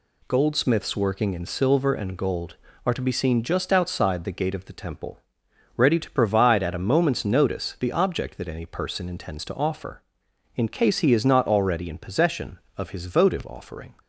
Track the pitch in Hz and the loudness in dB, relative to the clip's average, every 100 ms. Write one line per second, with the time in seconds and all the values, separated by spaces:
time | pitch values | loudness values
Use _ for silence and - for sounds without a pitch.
0 | _ _ _ 127 151 147 - 110 - - | _ _ _ 2 2 0 2 0 0 0
1 | 98 92 104 87 87 - 131 139 139 - | 0 0 -2 -2 -6 0 2 4 2 -2
2 | 95 90 95 87 85 - - - - 120 | -4 -4 -2 -2 -6 -12 -20 -4 -2 0
3 | 127 120 131 120 113 185 - 190 175 - | -2 0 2 2 0 -2 2 0 0 0
4 | 98 90 87 90 95 92 - - 85 78 | 0 0 -4 -2 -2 -2 -8 -10 -8 -6
5 | 67 - _ _ _ _ _ - 131 165 | -10 -12 _ _ _ _ _ 2 4 4
6 | - - 110 107 123 107 90 87 95 151 | 0 0 2 4 6 4 2 -2 2 2
7 | 170 120 101 123 143 - - - 123 - | 2 0 0 2 2 0 -8 -4 -4 0
8 | 185 170 67 - 92 80 85 - 78 - | -2 -2 -6 -6 -8 -6 -8 -6 -6 -6
9 | 90 87 - 76 - - 151 - - - | -8 -8 -10 -10 -10 -4 -4 -4 -12 -14
10 | _ _ _ _ _ - 113 - 233 - | _ _ _ _ _ -2 -2 2 0 4
11 | 156 117 127 131 - 104 98 85 85 78 | 4 4 6 4 4 2 2 0 -4 -8
12 | - 92 165 - - 92 _ - 92 90 | -6 0 0 0 -10 -12 _ -10 -8 -8
13 | 90 160 190 71 - 62 - - 131 - | -2 2 2 0 -8 -14 -14 -14 -14 -20